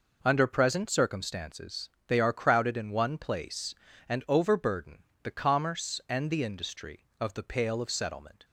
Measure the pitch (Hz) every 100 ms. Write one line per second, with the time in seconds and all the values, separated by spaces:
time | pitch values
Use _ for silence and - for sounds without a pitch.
0 | _ _ 131 135 131 - 156 175 214 -
1 | 123 95 - 95 78 - 90 - - _
2 | _ 120 117 - - 117 117 117 107 104
3 | 120 151 - 98 - - - - _ -
4 | - 123 - 143 170 214 113 92 - -
5 | _ _ - - 143 143 160 165 - 156
6 | - 127 151 160 117 95 - - 78 -
7 | _ _ 110 - - 127 113 113 120 -
8 | 101 73 71 - -